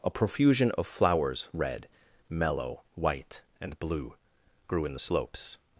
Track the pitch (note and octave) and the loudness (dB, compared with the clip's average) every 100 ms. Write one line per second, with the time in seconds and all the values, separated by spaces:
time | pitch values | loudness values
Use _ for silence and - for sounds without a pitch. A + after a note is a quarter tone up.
0 | F#2 - G#2+ - C#3+ B2+ B2 - F2 - | -4 0 -2 4 4 6 4 2 -4 2
1 | F2+ E2+ C#2 C2 - E2 C#2 A1+ - _ | 4 4 2 -4 -8 -4 -2 -4 -12 _
2 | _ _ _ E2 D#2+ C#2 B1+ B1+ _ - | _ _ _ -2 0 0 -4 -8 _ -2
3 | D#2+ C#2 - - _ _ - - E2 D#2+ | -2 -2 -8 -18 _ _ -12 -6 -4 -4
4 | B1 - _ _ _ _ - F2 D2+ C2+ | -6 -16 _ _ _ _ -4 -2 -2 -6
5 | - E2+ B1 - - - _ | -2 -2 -2 -10 -14 -16 _